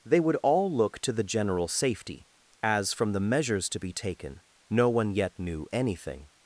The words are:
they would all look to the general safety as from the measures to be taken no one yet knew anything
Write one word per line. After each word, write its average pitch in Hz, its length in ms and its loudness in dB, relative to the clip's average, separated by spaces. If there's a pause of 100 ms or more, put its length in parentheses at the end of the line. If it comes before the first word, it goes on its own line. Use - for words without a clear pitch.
they 143 160 4
would 160 180 2
all 180 340 2
look 113 280 0
to - 140 -2
the 110 100 -2
general 98 440 0
safety - 600 -4 (360)
as 107 300 0
from 107 200 0
the 98 60 0
measures 113 500 0
to 101 100 -6
be 90 140 -6
taken 82 480 -8 (280)
no 120 200 6
one 113 240 2
yet 98 240 0
knew 82 340 -6
anything 87 580 -4 (160)